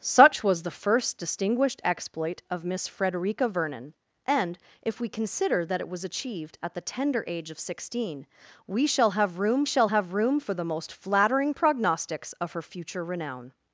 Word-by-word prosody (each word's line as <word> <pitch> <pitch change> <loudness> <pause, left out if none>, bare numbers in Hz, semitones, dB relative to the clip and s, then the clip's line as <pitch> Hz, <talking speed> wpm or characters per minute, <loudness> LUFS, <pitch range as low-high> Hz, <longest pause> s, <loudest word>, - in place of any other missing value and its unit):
Such 260 +1 +9
was 185 -5 +2
the 175 - -4
first 230 +8 +1
distinguished 230 +9 0
exploit 165 -1 -2
of 180 -2 -4
Miss 185 +1 -3
Frederica 190 +6 -1
Vernon; 155 - -4 0.3
and, 210 -11 +1 0.2
if 225 0 -4
we 240 - -2
consider 220 - 0
that 180 +2 -2
it - - -6
was 180 +1 -7
achieved 190 - -6
at 170 - -5
the 175 - -6
tender 255 - -1
age 165 -2 -6
of 160 - -13
sixteen, 175 - -6 0.4
we 235 +10 +1
shall 250 -7 +5
have 200 -3 +1
room 225 +8 +2
shall 240 -6 +4
have 210 -4 +1
room 230 +8 +2
for 245 -9 -2
the 175 -2 -4
most 160 -1 -4
flattering 215 +9 +3
prognostics 225 - +1
of 175 - -3
her 170 - -6
future 175 +1 -8
renown. 145 -8 -7
190 Hz, 175 wpm, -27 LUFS, 170-235 Hz, 0.4 s, Such